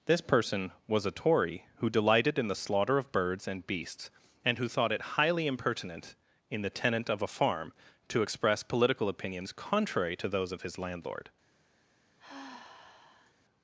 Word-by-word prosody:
This 165 +2 +4
person 100 - +1 0.2
was 110 -2 +1
a 95 - 0
Tory, - - +1
who 115 - -1
delighted 115 +6 +5
in 125 - 0
the 95 - -2
slaughter 100 +9 +2
of 140 0 -3
birds 95 -2 -1
and 95 -2 -6
beasts, - - -6 0.4
and 120 -1 +4
who 120 -1 -2
thought 115 -2 +1
it - - -4
highly 165 +2 +4
impertinent 120 - -3 0.3
in 110 - -4
the 100 - -2
tenant 115 +3 0
of - - 0
a - - 0
farm - - -1 0.3
to - - +1
express 105 +2 +1
political 125 -3 +2
opinions 95 -1 -6
contrary 200 - -1
to - - -4
those 95 -2 -1
of 95 - -8
his 90 - -8
landlord. 90 -2 -8
110 Hz, 160 wpm, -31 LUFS, 95-125 Hz, 0.4 s, delighted